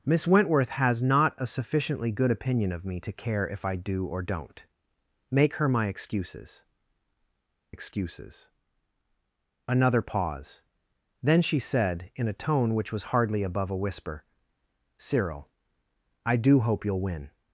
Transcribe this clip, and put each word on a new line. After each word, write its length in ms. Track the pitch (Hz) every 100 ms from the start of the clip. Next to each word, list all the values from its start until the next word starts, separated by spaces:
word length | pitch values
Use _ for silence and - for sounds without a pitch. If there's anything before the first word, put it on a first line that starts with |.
Miss 220 | - 160
Wentworth 440 | 170 190 165 151 127
has 340 | - 131 117
not 320 | 131 139 156 -
a 80 |
sufficiently 640 | 127 - 120 151 - 147 117
good 200 | 104 127
opinion 400 | 113 131 123 98
of 120 | 85
me 160 | 95 90
to 120 | -
care 340 | - 120 107 90
if 200 | 98 98
I 100 | 92
do 300 | 95 95 90
or 160 | 90
don't. 440 | 92 87 65 - - _ _ _ _ _ _
Make 260 | 135 147 -
her 120 | 147
my 200 | 123 104
excuses 760 | 95 - 104 90 - - - _ _ _ _ _ _ _ _ _ _ _
excuses." 800 | - - 107 87 - 52 - - _ _ _ _ _ _ _ _ _ _ _ -
Another 340 | 127 131 117
pause. 600 | - 104 87 69 73 - _ _ _ _ _ _
Then 220 | 123 165
she 160 | 165 147
said, 540 | - 131 98 87 87
in 140 | - 113
a 60 |
tone 420 | 101 - 147 117 110
which 160 | 101
was 180 | 107 -
hardly 320 | 123 117 107
above 300 | 95 92 95
a 40 | 95
whisper 480 | 98 - - 78 _ _ _ _ _ _ _ _
"Cyril, 520 | - 135 92 73 - _ _ _ _ _ _ _
I 120 | - 120
do 240 | 123 139
hope 260 | 117 104 104
you'll 160 | 95
win." 300 | 95 82 71 _ _